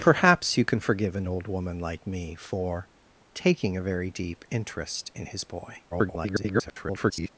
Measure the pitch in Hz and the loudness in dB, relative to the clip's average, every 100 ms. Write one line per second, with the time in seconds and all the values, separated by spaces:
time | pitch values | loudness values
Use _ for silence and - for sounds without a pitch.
0 | 170 151 180 175 - - 117 113 - 98 | 6 8 8 6 4 2 2 2 2 2
1 | 104 98 92 92 95 92 90 87 85 82 | 0 0 -2 -2 -2 -4 -2 -4 -4 -6
2 | 101 92 82 82 - 98 90 87 - _ | -6 -6 -6 -10 -6 -2 -2 -4 -6 _
3 | _ _ _ - 180 175 101 92 92 90 | _ _ _ 0 2 4 0 0 0 0
4 | 92 - 90 85 - 120 110 - 80 - | -2 -4 -6 -6 -4 -4 -4 -8 -8 -8
5 | - - 104 95 - 87 - - _ 87 | -10 -12 -10 -10 -8 -10 -12 -16 _ 0
6 | 98 85 82 92 104 98 - - - 95 | 0 0 -2 -2 0 0 -2 -10 -8 0
7 | 107 - 82 | 0 0 -6